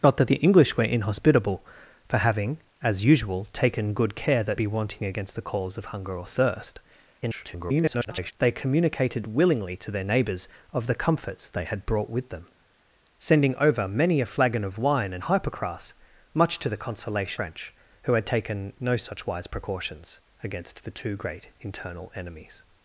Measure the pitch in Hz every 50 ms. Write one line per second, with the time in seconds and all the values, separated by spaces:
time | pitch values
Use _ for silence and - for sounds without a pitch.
0 | - 143 131 - 131 - 131 - - 180 202 180 139 - - - 113 - 120 117
1 | 104 101 104 - - 156 143 123 101 101 95 - _ - - - - - - _
2 | _ - - 107 90 117 101 107 101 113 151 - _ _ _ _ - 120 104 95
3 | 104 123 156 131 110 101 92 92 104 - - - 135 123 - - 107 104 104 113
4 | 113 104 - - - 151 139 120 104 113 104 - 110 101 107 110 107 104 - -
5 | 110 98 92 110 95 - - - 104 - - 101 95 92 95 - 95 - - 101
6 | 95 95 92 90 90 - - - 131 120 90 95 - - - - _ _ _ _
7 | _ _ _ _ - 90 - - - - - 85 85 87 135 156 165 151 - 120
8 | 117 - - - 90 - - _ 135 123 117 - - 131 131 160 175 156 - -
9 | 131 123 - 120 101 110 107 131 175 185 151 117 101 90 90 - - - 101 98
10 | 95 98 110 131 123 107 95 87 - - - - - - - 127 113 120 120 -
11 | - - 160 - - - 95 - - - - 90 85 - 110 95 - - 113 107
12 | 104 - 113 123 123 - - 85 85 - _ _ _ _ _ _ _ _ _ _
13 | _ _ _ _ - - 160 151 139 135 127 - 147 156 131 113 101 95 98 120
14 | 160 180 170 143 123 - - - 131 123 113 117 104 98 95 110 117 139 147 131
15 | 104 95 92 90 - - 185 190 - - - - 110 90 85 - - - - _
16 | - _ - - _ _ _ 151 170 170 - - - 123 107 101 - 127 110 -
17 | - 113 104 104 98 - - - 104 82 - - - - _ _ _ _ _ _
18 | - - 120 113 107 - 123 113 - - 107 98 98 98 - _ 127 123 123 117
19 | - - 98 - - - 90 87 90 - - - - - 95 87 - - 85 76
20 | 85 - - - _ _ _ _ - 98 98 90 85 - - - - 117 - -
21 | - 113 101 101 - 92 80 87 - - _ _ - 104 - - - 92 87 85
22 | 85 - - 104 90 87 82 78 - - - - _ _ _ _